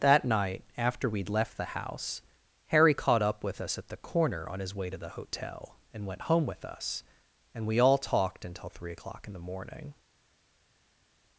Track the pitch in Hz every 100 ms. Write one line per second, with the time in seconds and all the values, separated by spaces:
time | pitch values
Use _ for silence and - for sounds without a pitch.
0 | 143 143 131 110 98 95 - - 120 -
1 | 120 104 92 107 110 - 90 - 101 -
2 | - - _ _ _ _ _ 156 160 143
3 | - 117 104 - 101 - 95 - - -
4 | - 170 151 85 82 95 95 98 92 87
5 | 85 - 98 - - - - - _ 110
6 | 101 92 - 165 131 - - - - -
7 | - _ _ _ _ 120 110 110 127 135
8 | - 113 92 - 90 90 90 - 87 85
9 | - - - 95 87 92 - - 143 -
10 | _ _ _ _ _ _ _ _ _ _
11 | _ _ _